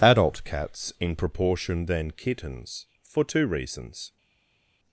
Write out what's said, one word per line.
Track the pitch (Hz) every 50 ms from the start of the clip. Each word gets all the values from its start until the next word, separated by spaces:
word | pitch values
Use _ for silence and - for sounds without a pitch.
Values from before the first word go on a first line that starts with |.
| 107
Adult | 117 127 110 90 76 - - -
cats | - - 71 76 - - - - - - _
in | 90 87 82
proportion | - 92 85 - - 95 90 90 87 - - 90 85
than | 87 82 87 82 78 80
kittens, | - - - 127 127 - - 73 65 - 113 - - - - _ _ _
for | _ - - 151 147
two | - - 160 151
reasons. | 113 82 71 64 58 - 65 60 58 - - - - _ _ _ _ _ _ _ _ _ _ _ _ _ _ _ _